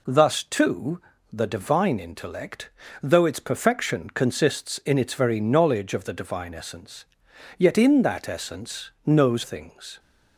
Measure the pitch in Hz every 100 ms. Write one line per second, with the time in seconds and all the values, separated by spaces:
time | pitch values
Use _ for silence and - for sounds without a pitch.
0 | - 131 151 - - - 302 92 131 175
1 | _ _ _ 107 113 101 95 151 202 110
2 | 85 80 90 87 - - - _ - -
3 | 139 170 170 151 - 131 220 254 - 101
4 | 98 - 127 - 143 - - - - 139
5 | 117 - 123 110 107 147 170 110 95 113
6 | - 92 98 92 85 82 - 85 - -
7 | - _ _ - - - 180 - 254 285
8 | 165 90 - 87 - 90 - - - _
9 | - 151 131 117 - 110 - _ - -
10 | _ _ _